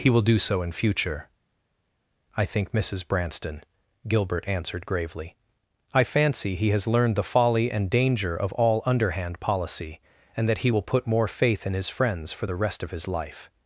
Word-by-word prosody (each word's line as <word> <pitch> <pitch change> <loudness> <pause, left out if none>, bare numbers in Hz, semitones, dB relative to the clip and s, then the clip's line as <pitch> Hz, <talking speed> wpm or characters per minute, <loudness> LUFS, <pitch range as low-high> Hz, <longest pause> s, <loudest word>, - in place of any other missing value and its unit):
"He 135 - +5
will 120 -2 +4
do 115 0 +4
so 100 -4 +5
in 85 - -6
future, 100 +5 -2 1.1
I - - +1
think, 105 +1 -4
Missus 100 -3 +2
Branston," 85 -4 -2 0.4
Gilbert 100 -6 -1
answered 90 -2 -3
gravely. 85 -2 -6 0.6
"I - - +6
fancy 145 -10 +2
he 110 +3 0
has 105 0 +1
learned 115 -1 +2
the 105 - +1
folly 120 +2 +2
and 100 -4 -2
danger 120 -7 +1
of 100 +1 -3
all 115 -2 +2
underhand 95 -8 -1
policy, 85 -5 0 0.4
and 115 0 -1
that 115 +3 0
he 125 - +4
will 105 -2 +1
put 125 +6 -2
more 115 -1 +1
faith 115 -7 0
in 95 - -3
his 95 0 +1
friends 95 -12 -1
for 110 - -6
the 90 -3 -4
rest 100 -1 0
of 90 - -12
his 85 +1 0
life." 80 -4 -7
100 Hz, 185 wpm, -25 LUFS, 90-115 Hz, 1.1 s, I